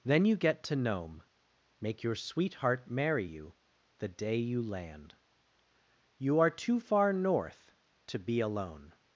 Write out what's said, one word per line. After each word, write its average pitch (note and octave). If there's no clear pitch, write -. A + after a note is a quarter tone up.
Then D3+
you A3
get D#3+
to D3+
Nome, F#2
make A2
your A#2
sweetheart B2+
marry C3+
you D#2
the G#2+
day G#2+
you A#2+
land. E2+
You C#3
are E3
too A#3+
far G3+
north F#3
to A#2
be A2+
alone." F#2